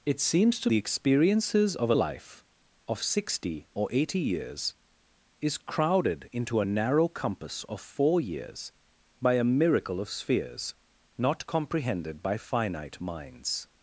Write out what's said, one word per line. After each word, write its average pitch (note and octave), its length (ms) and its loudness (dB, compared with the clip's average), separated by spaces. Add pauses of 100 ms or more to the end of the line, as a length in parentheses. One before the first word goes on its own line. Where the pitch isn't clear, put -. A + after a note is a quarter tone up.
It C#3+ 160 0
seems A3 420 4
to A#3 100 2
the A2+ 80 6
experiences F#3 960 2
of A#2 140 0
a A#2 60 6
life A2 500 0 (460)
of A#2 140 -4
sixty - 720 -4
or G#2 180 -2
eighty C3 280 0
years D2+ 540 -4 (680)
is D3+ 160 -2
crowded D#3 760 0
into A#2 280 0
a G2+ 40 2
narrow A2+ 460 2
compass - 600 -6
of G#2+ 120 -8
four D#3+ 400 0
years E2+ 500 -8 (500)
by B2+ 140 4
a B2 100 4
miracle B2 560 4
of G2+ 80 -4
spheres - 680 -4 (420)
not B2+ 280 -2
comprehended A#2+ 760 -2
by G2+ 160 -2
finite F#2 600 -4
minds. E2 680 -8 (160)